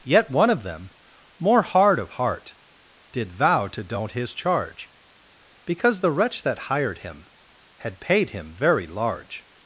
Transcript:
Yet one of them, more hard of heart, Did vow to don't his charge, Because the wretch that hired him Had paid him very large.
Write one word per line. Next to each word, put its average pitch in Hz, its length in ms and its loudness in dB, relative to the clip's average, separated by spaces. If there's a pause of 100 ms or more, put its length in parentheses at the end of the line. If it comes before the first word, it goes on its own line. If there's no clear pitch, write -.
Yet 156 280 4
one 170 180 4
of 160 140 0
them, 90 280 -12 (480)
more 214 220 6
hard 190 380 4
of 98 120 -6
heart, - 440 -4 (560)
Did 95 200 -6
vow 123 380 2
to 110 140 -8
don't 104 280 -6
his 123 220 -6
charge, 127 580 -2 (760)
Because 185 360 0
the 180 100 2
wretch 196 320 -2
that - 260 -2
hired 135 300 -2
him 80 300 -14 (480)
Had 101 220 -8
paid 196 320 0
him 80 220 -12
very 113 340 2
large. 101 580 -6 (200)